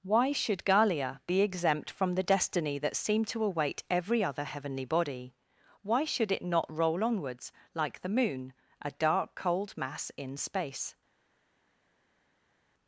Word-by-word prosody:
Why 230 +8 +4
should 210 -10 0
Gallia 180 - +4
be 185 +2 +4
exempt 180 -6 +1
from 185 -1 0
the 185 +1 0
destiny 175 -6 +2
that 150 +1 -1
seemed 215 +1 +2
to 225 +1 -2
await 165 -8 0
every 200 +6 +2
other 145 -6 -2
heavenly 140 -3 -6
body? 130 -5 -1 0.5
Why 235 +8 +2
should 225 -9 0
it - - +1
not 170 -2 +1
roll 160 +4 +1
onwards, 150 - -2 0.2
like 155 -3 -2
the 185 - -5
moon, 190 - 0 0.3
a 145 - -3
dark 155 +2 +1
cold 190 +3 -1
mass 130 +2 -4
in 135 0 -7
space? 150 -3 -3
175 Hz, 145 wpm, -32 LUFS, 145-205 Hz, 0.5 s, Why